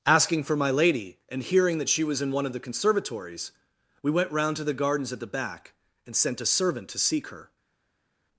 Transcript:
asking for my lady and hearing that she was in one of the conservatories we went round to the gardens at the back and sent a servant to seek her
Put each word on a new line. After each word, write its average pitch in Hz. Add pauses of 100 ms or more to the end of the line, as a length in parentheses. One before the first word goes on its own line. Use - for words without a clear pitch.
asking 156
for 156
my 143
lady 135 (100)
and 131
hearing 180
that 139
she 160
was 147
in 139
one 139
of 127
the 120
conservatories 117 (500)
we 143
went 180
round 151
to 156
the 147
gardens 143
at 120
the 113
back 104 (320)
and 120
sent 127
a 117
servant 143
to -
seek -
her 78 (880)